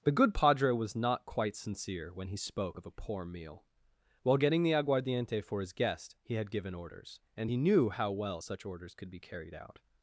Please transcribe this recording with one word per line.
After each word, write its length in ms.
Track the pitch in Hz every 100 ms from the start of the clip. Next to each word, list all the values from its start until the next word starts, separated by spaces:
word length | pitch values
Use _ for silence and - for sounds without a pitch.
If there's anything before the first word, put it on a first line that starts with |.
The 80 | -
good 220 | 143 254
padre 380 | - 147 135 135
was 240 | 120 110
not 320 | 113 120 123 -
quite 280 | - 107
sincere 560 | - 104 101 - 90 80
when 180 | 87 92
he 80 | 98
spoke 420 | - - 92 85
of 100 | 87
a 40 |
poor 340 | - - 101
meal. 400 | 87 87 80 78 _ _ _ _ _ _
While 140 | 127 135
getting 260 | 143 165
the 80 | 170
aguardiente 680 | 156 143 131 131 123 120 110
for 180 | - 101
his 140 | 95
guest 420 | - 117 85 - -
he 120 | -
had 180 | 113 104
given 200 | 104 92
orders, 460 | 87 85 50 - - _ -
and 140 | 113
he 80 | 123
knew 320 | 160 208 113
how 240 | 98 107
well 300 | 98 104 85
such 260 | - 98 101
orders 300 | 90 87 -
could 160 | 92
be 80 | 90
carried 340 | - 90 82
out. 260 | 82 - - _ _